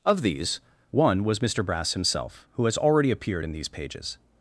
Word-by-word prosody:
Of 205 -3 +3
these, 80 -8 -1 0.3
one 95 +1 +4
was 110 -1 0
Mister 120 -5 +1
Brass - - -1
himself, - - -1
who 120 - 0
has 115 - +1
already 150 -2 +5
appeared 100 -6 -3
in 80 -1 -6
these 75 -2 -6
pages. - - -9
110 Hz, 190 wpm, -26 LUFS, 90-130 Hz, 0.3 s, already